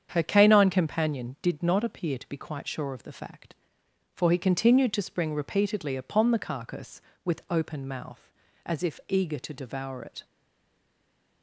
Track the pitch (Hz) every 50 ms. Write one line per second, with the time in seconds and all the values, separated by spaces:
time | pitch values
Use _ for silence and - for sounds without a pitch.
0 | _ _ - 175 160 - - 208 208 214 214 208 196 190 - 196 165 151 - -
1 | 160 156 147 131 120 120 135 _ - 180 165 147 175 170 180 202 226 233 - -
2 | - 156 135 123 - _ 147 - - - 156 139 - - - - 147 139 131 127
3 | - - - - - - - - - _ - _ _ _ _ _ _ _ _ _
4 | _ _ _ - 180 165 175 175 - 190 180 - - 233 247 269 269 226 - -
5 | - - _ - 165 156 151 147 143 - - 202 208 196 - 202 - 143 131 131
6 | - - - 214 226 240 233 220 - - 143 123 117 - - 117 110 - - -
7 | _ _ _ _ _ 180 160 - - _ 175 165 160 - 156 139 135 135 135 127
8 | - - - _ _ _ _ _ _ _ _ _ _ - 170 143 180 160 - -
9 | _ - 190 190 190 151 151 127 - - 143 - 135 113 - 135 135 135 131 127
10 | - - _ - - _ _ _ _ _ _ _ _ _ _ _ _ _ _ _
11 | _ _ _ _ _ _ _ _